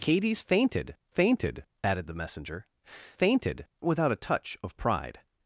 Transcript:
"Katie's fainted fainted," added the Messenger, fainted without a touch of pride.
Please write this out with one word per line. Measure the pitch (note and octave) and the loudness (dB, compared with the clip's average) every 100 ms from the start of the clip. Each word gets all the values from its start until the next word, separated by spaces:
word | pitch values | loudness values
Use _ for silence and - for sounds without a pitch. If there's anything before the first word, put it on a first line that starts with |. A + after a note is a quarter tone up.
"Katie's | - F3 A3 A3 | 2 2 2 -2
fainted | - F#3 C4 - - - _ | 2 2 4 0 -6 -12 _
fainted," | - G3 B3+ E2 A#1 - _ | 2 2 2 0 -4 -14 _
added | G2+ F#2 E2 | -2 -2 -4
the | |
Messenger, | E2 D#2+ - D2+ E2+ - _ _ - - | -8 -8 -8 -10 -12 -12 _ _ -20 -20
fainted | - F#3 B3+ - - - _ | 0 2 2 0 -6 -12 _
without | E3 D#3+ D3+ | 0 2 2
a | G#2+ | 0
touch | - - - - | -2 -4 -4 -12
of | F#2 | -12
pride. | - A#2 F2 C2+ - _ _ | -4 -2 0 -4 -14 _ _